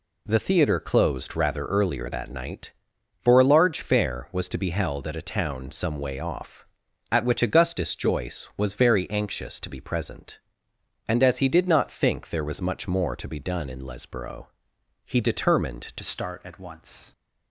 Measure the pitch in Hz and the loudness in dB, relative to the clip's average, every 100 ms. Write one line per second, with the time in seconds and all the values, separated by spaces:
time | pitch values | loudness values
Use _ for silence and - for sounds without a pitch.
0 | _ _ - 107 - 190 127 87 - 120 | _ _ 0 0 4 4 4 2 2 4
1 | 87 65 - 82 76 71 73 101 98 65 | 4 0 -4 0 0 0 0 2 2 -2
2 | 60 62 57 65 67 98 - _ _ _ | -4 -6 -6 -8 -8 -10 -12 _ _ _
3 | _ _ 123 127 131 151 175 147 - 127 | _ _ 4 6 8 6 4 0 0 2
4 | 76 62 - 90 90 85 90 90 90 71 | 2 -4 -6 -4 -2 -2 -2 0 -2 -2
5 | 73 76 - 107 80 67 65 - 87 76 | -4 -6 -4 -4 -4 -4 -4 -2 -2 -2
6 | 71 67 82 67 - - _ _ _ _ | -4 -4 -6 -6 -10 -18 _ _ _ _
7 | _ 117 117 117 113 156 165 - - - | _ 0 2 2 4 4 4 2 0 0
8 | 120 85 60 - - - 101 - 123 107 | 2 0 -2 -6 -6 -2 -2 2 4 4
9 | 90 104 104 - 62 - - 69 - 85 | 2 -2 -2 -6 -4 -4 -4 -8 -4 -4
10 | 80 - - - _ _ _ _ _ _ | -4 -8 -14 -16 _ _ _ _ _ _
11 | - 120 131 - 135 165 180 156 - - | -2 4 4 4 4 4 4 2 2 0
12 | 135 67 - 82 76 73 90 - - 92 | 0 0 -4 -2 -2 -2 -2 -2 -2 0
13 | 78 62 69 73 78 90 71 65 65 62 | 0 -2 -6 -6 -4 -4 -4 -8 -8 -8
14 | - 64 58 58 - _ _ _ _ _ | -10 -8 -8 -10 -14 _ _ _ _ _
15 | - 127 113 - - 151 73 58 - - | -2 0 2 0 2 2 0 -4 -10 -8
16 | - - 95 87 92 87 90 80 - - | -8 -6 -6 -8 -14 -12 -14 -14 -14 -14
17 | - _ _ _ _ | -16 _ _ _ _